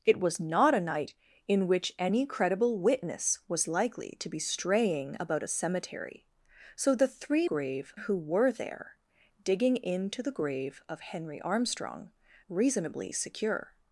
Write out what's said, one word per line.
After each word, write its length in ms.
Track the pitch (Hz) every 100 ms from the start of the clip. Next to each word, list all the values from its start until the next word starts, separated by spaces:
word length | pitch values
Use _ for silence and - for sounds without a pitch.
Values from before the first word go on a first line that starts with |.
It 140 | - 214
was 200 | 180 -
not 340 | 160 165 285
a 80 | 247
night 320 | 170 151 143 - _ _ -
in 200 | 196 180
which 260 | 185 - -
any 260 | 185 220
credible 520 | 277 - 180 190 240 214
witness 640 | 185 277 175 - - - _
was 200 | 170 -
likely 480 | 165 233 - 53 -
to 100 | -
be 100 | 156
straying 800 | - - 170 202 226 151 139 -
about 260 | 165 156
a 40 | -
cemetery, 800 | - 170 180 - - - - _ _ _ - -
so 200 | - 277
the 120 | 254 262
three 420 | - - 294
grave 500 | 349 151 135 135 139
who 220 | - 214 190
were 360 | 151 180 262
there, 460 | 233 - - - - _ _ _ _
digging 320 | - 190 254 254
into 440 | 180 180 196 -
the 100 | 277
grave 500 | 269 151 131 135 - -
of 120 | 156
Henry 400 | - 175 165 147
Armstrong, 720 | 165 214 240 - - - - _ _ - _
reasonably 600 | 180 262 233 160 - 92
secure. 640 | - - - 214 196 - _ _